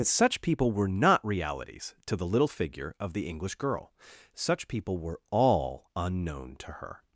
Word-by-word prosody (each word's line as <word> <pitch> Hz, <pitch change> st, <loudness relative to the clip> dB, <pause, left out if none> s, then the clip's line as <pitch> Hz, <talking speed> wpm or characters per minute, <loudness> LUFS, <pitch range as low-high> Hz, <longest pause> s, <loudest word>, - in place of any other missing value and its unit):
Such 245 Hz, +2 st, +5 dB
people 145 Hz, -8 st, +2 dB
were 100 Hz, -1 st, +1 dB
not 95 Hz, +3 st, +5 dB
realities 90 Hz, -8 st, -5 dB
to -, -, -1 dB
the 90 Hz, -, -5 dB
little 115 Hz, +12 st, +4 dB
figure 90 Hz, -, -6 dB
of 100 Hz, -4 st, -6 dB
the 100 Hz, -, -4 dB
English 90 Hz, +3 st, -6 dB
girl; -, -, -4 dB, 0.4 s
such -, -, -1 dB
people 95 Hz, -, -4 dB
were 85 Hz, 0 st, -8 dB
all 85 Hz, -, +3 dB
unknown 85 Hz, -8 st, -4 dB
to -, -, -12 dB
her. -, -, -13 dB
90 Hz, 170 wpm, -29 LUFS, 85-110 Hz, 0.4 s, Such